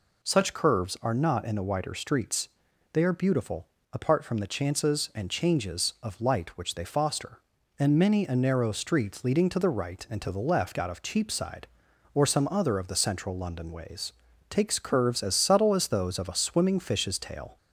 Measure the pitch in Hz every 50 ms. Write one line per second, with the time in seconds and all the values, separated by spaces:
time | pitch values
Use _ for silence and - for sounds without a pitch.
0 | _ _ _ _ _ - - 190 196 - - - - 160 120 92 90 95 - -
1 | - 117 113 123 151 165 135 110 - 113 107 104 95 98 98 92 - - - -
2 | - - 151 131 101 - - - - - _ _ _ _ _ _ _ _ - 156
3 | 165 185 175 180 185 196 180 127 - - 85 80 - _ _ _ _ _ - -
4 | - - 156 - 156 - 120 107 101 - - - 139 143 147 - - 151 147 147
5 | - - _ 110 98 87 - - 165 175 170 147 104 95 82 - - - - _
6 | - 110 - - 110 110 113 98 82 - - - 87 - - 85 85 - - 147
7 | 151 151 - - - - - - _ _ _ _ _ _ _ - 139 143 147 156
8 | 185 208 214 208 185 - 127 123 127 135 131 127 120 110 104 - - - 175 151
9 | 110 98 - - - 123 131 165 180 180 - 185 185 185 135 101 85 87 90 -
10 | - - 113 95 - 104 90 98 113 151 180 135 92 - - - 87 90 87 -
11 | - - - 214 214 214 - - 87 85 85 - - - _ _ _ _ _ _
12 | _ _ _ 143 143 - - 147 139 - 180 208 190 139 101 95 92 95 95 -
13 | - - 95 - - 101 92 92 92 87 85 85 82 82 85 85 - - - -
14 | - - _ _ _ _ _ _ _ _ - 202 208 214 - - - - - 131
15 | 123 123 120 - 107 98 90 - - - 196 202 220 214 202 185 - - 120 101
16 | 92 90 90 - 92 - 95 - - - - 170 180 190 196 180 - - 113 -
17 | - - - - - - 78 76 67 - - _ _ _